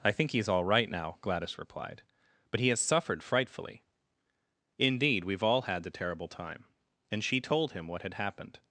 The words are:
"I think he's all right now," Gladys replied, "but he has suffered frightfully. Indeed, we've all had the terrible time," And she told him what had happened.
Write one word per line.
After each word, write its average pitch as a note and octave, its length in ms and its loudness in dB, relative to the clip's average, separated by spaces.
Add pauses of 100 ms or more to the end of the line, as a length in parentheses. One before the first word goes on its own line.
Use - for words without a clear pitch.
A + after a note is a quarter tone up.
"I G#2 80 6
think D3+ 200 0
he's A2 180 2
all F2+ 140 4
right G#2+ 260 4
now," E2 320 -4
Gladys E2+ 360 -2
replied, - 460 -10 (460)
"but A2 100 -2
he B2+ 100 4
has A#2 100 2
suffered A2+ 440 0
frightfully. - 600 -2 (920)
Indeed, C3 460 2
we've F#2+ 200 0
all A#2+ 200 4
had F2+ 200 -2
the F2 80 -8
terrible E2+ 360 -4
time," E2 380 -12 (460)
And G#2+ 120 -2
she C3 180 2
told D#3 320 0
him E2+ 140 -6
what E2+ 140 -6
had F#2+ 140 -8
happened. - 440 -6 (100)